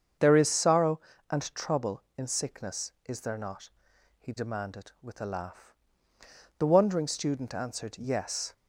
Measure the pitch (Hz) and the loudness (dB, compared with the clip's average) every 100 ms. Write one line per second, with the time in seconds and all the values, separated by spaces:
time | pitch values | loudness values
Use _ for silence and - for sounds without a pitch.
0 | _ _ 147 151 147 - 170 165 160 160 | _ _ 6 8 6 2 4 4 4 0
1 | - _ _ 147 - - - 151 113 98 | -8 _ _ -4 -4 -10 -2 -2 -2 -6
2 | _ - 127 - 143 - 104 - - _ | _ -10 -6 -4 -6 -8 -10 -8 -10 _
3 | - 120 117 110 104 98 - _ _ _ | -12 -8 -6 -6 -8 -10 -18 _ _ _
4 | _ _ - 120 113 107 101 98 - _ | _ _ -12 -8 -6 -4 -6 -10 -18 _
5 | 123 - 104 95 90 - - _ _ _ | -18 -8 -6 -4 -6 -12 -20 _ _ _
6 | _ _ - - - _ 151 180 208 180 | _ _ -20 -20 -20 _ 6 6 6 0
7 | 151 - 151 135 123 - 123 - 110 - | -4 -2 -2 -2 -6 -6 -6 -8 -12 -10
8 | 123 120 87 - - _ | -4 -4 -4 -8 -8 _